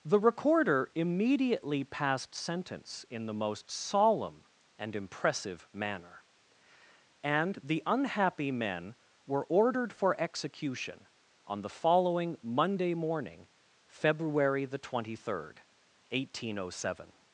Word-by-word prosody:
The 210 +7 +5
recorder 235 - +5
immediately 175 - +2
passed 135 -2 -2
sentence 180 +1 -6
in 115 -2 -8
the 110 - -5
most 105 -1 -4
solemn 200 - +2 0.3
and 105 +1 -7
impressive 100 -3 -2
manner, 100 -4 -7 1.0
and 155 +6 +1
the 155 +3 -1
unhappy 195 - +2
men 105 -4 -3 0.3
were 140 0 -1
ordered 240 +8 +4
for 190 -2 +2
execution 150 -4 -5 0.4
on 100 0 -6
the 105 - -7
following 175 - +3
Monday 175 +8 +1
morning, 155 - -4 0.4
February 150 -3 +2
the 140 +1 -7
twenty 115 -4 -5
third, - - -7 0.5
eighteen 120 -4 -3
oh 90 -2 -5
seven. - - -6
150 Hz, 110 wpm, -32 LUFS, 110-180 Hz, 1.0 s, The